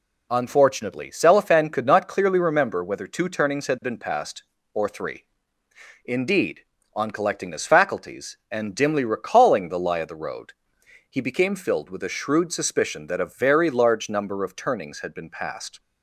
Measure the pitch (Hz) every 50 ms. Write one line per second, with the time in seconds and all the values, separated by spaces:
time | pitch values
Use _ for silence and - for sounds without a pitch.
0 | _ _ _ _ _ _ 120 123 123 120 - 143 139 131 - - 110 98 82 76
1 | 71 69 - - - 165 190 208 196 - 170 160 156 156 - 139 123 127 156 190
2 | 185 - - - 196 196 185 180 175 165 151 151 139 117 92 87 87 90 101 -
3 | 98 - - - 175 180 - - 151 143 143 143 - - 131 123 - 127 117 101
4 | - 92 80 76 78 - - - _ _ _ _ _ _ _ 107 104 101 - -
5 | 95 78 64 - _ _ _ _ _ _ _ _ _ _ _ - - - - _
6 | _ - 123 127 127 120 202 180 113 78 - - _ _ _ _ _ _ _ 104
7 | 110 110 - - 104 104 98 - 98 90 78 76 - - 156 170 196 196 - 98
8 | - - 60 64 - - - _ _ _ 113 110 110 107 90 95 139 151 156 147
9 | 127 110 110 - - - - 226 254 214 139 107 92 80 90 87 90 87 85 85
10 | 80 78 82 78 78 71 62 58 58 - - _ _ _ _ _ _ _ - _
11 | _ _ _ 135 117 123 - - 180 196 202 185 - 113 98 78 78 90 92 90
12 | 95 87 - - - - 143 165 180 165 - - - - - - 107 - - 78
13 | 76 76 87 90 90 85 - - 123 135 143 160 170 160 123 120 120 120 113 107
14 | - - 104 104 104 95 101 98 95 92 - - - 147 127 101 78 73 76 -
15 | - 85 78 - 82 80 - - 92 78 - - - - - - _ _ _ _